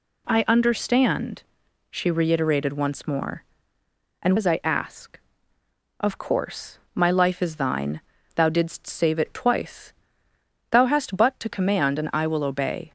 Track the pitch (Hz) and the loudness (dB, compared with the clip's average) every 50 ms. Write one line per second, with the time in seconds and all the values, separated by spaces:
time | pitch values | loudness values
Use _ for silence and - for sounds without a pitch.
0 | _ _ _ _ _ - 220 226 - - 226 233 233 240 233 - - - 240 254 | _ _ _ _ _ 0 0 0 2 4 2 4 4 2 0 0 -2 0 2 4
1 | 269 196 147 - - - - - _ _ _ _ _ _ _ _ _ _ - - | 4 2 2 0 -4 -6 -8 -12 _ _ _ _ _ _ _ _ _ _ -14 -4
2 | - 180 160 165 165 160 165 160 160 156 151 143 139 139 143 143 143 143 147 - | -2 0 0 2 2 2 2 2 2 2 0 0 0 -2 -2 -2 -2 -2 -2 -4
3 | - - 143 139 - - - 160 _ _ _ _ _ _ _ _ _ _ _ _ | -6 -6 -4 -4 -4 -6 -8 -10 _ _ _ _ _ _ _ _ _ _ _ _
4 | _ _ _ _ - 185 190 185 190 185 165 - - 160 147 - - - - - | _ _ _ _ -2 0 0 2 2 0 -2 0 -2 -2 -2 -2 -4 -8 -14 -20
5 | - - - - _ _ _ _ _ _ _ _ _ _ _ _ _ _ _ _ | -20 -20 -20 -20 _ _ _ _ _ _ _ _ _ _ _ _ _ _ _ _
6 | - 208 - _ - - - 98 - - - - - - - _ _ _ _ - | -4 -4 -4 _ -4 -2 -2 -2 -2 -4 -12 -16 -16 -16 -20 _ _ _ _ 0
7 | 175 175 180 185 180 180 180 - 185 165 156 151 139 131 135 139 143 143 156 160 | 2 2 4 4 2 2 2 -2 -4 -4 -2 -2 -2 -2 0 -2 -2 -4 -6 -8
8 | _ _ _ _ _ _ _ - 160 160 160 170 165 165 - - _ - - - | _ _ _ _ _ _ _ 2 2 2 2 0 -2 -2 -6 -14 _ -16 -4 0
9 | 170 156 156 160 156 - _ - - 240 233 - - - - - - - _ _ | 0 0 2 0 -4 -4 _ -2 0 0 0 0 -4 -8 -14 -20 -20 -20 _ _
10 | _ _ _ _ _ _ _ _ _ _ _ _ _ _ - 240 254 247 285 294 | _ _ _ _ _ _ _ _ _ _ _ _ _ _ 4 4 4 4 2 -2
11 | - - 190 175 214 269 - _ - 220 - - 185 190 208 185 147 139 139 147 | -2 -4 2 2 2 2 2 _ -10 -8 -4 -2 0 0 2 2 2 2 0 0
12 | 156 - - 151 160 160 160 151 147 139 135 139 135 135 - - - - | -2 -2 -2 -2 0 0 0 0 -2 -2 -2 -2 -2 -2 -4 -6 -8 -12